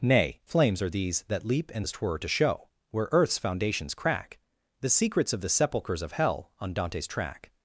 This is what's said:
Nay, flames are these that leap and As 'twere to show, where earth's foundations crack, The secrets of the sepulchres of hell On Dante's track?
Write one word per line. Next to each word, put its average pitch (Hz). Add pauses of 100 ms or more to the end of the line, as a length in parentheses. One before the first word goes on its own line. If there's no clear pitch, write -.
Nay, 117
flames 110
are 92
these 90
that 98
leap 135
and 101
As 92
'twere 85
to 85
show, - (220)
where 110
earth's 165
foundations 92
crack, - (420)
The 131
secrets 214
of 101
the 92
sepulchres 95
of 80
hell -
On 95
Dante's 87
track? - (140)